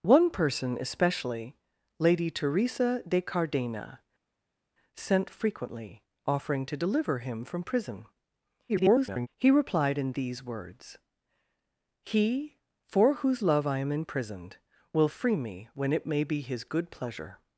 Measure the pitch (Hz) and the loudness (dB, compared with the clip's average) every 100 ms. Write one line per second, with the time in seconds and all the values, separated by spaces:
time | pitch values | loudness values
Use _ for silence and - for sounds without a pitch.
0 | 170 285 349 - 151 - 127 123 135 - | 8 6 6 2 0 0 -4 -4 -6 0
1 | 180 - 123 117 117 - _ _ _ _ | 0 0 -6 -6 -8 -16 _ _ _ _
2 | 160 170 165 - 143 160 240 - 247 247 | 4 4 0 -2 0 2 0 0 0 0
3 | 165 180 - 180 160 143 123 110 - - | 0 -2 0 -2 0 0 -2 -6 -10 -18
4 | _ _ _ _ _ _ _ _ _ - | _ _ _ _ _ _ _ _ _ -16
5 | - 190 185 - 220 - - 117 107 - | 0 0 0 -4 -4 -4 -10 -10 -12 -16
6 | _ _ - 143 - 139 131 143 175 269 | _ _ -2 -2 -2 -4 -2 -4 -2 0
7 | 269 127 127 113 117 175 175 247 202 101 | -2 -4 -4 -8 -6 -8 -4 -4 -4 -12
8 | 107 _ _ _ _ _ _ 220 190 254 | -14 _ _ _ _ _ _ 2 4 4
9 | 254 190 - _ 262 277 285 170 143 143 | 2 -4 -6 _ 4 4 2 0 2 0
10 | 135 127 127 123 127 113 87 - - - | -2 -2 -4 -6 -8 -8 -10 -16 -20 -20
11 | _ _ _ _ _ _ _ _ _ _ | _ _ _ _ _ _ _ _ _ _
12 | - 214 214 262 302 _ _ _ _ 196 | -2 2 2 0 -6 _ _ _ _ 4
13 | 240 277 269 254 190 151 143 135 139 147 | 4 4 0 2 2 2 2 -2 -2 -2
14 | 160 139 107 95 87 - _ _ _ 156 | -4 -4 -6 -10 -12 -18 _ _ _ 2
15 | 151 - 247 196 117 92 113 135 139 156 | 2 2 0 0 -2 -8 -14 -4 0 0
16 | - 147 151 151 123 123 - 160 170 - | 0 -2 0 -4 -4 -8 -4 -4 -4 -8
17 | 123 - 80 98 _ | -10 -8 -12 -14 _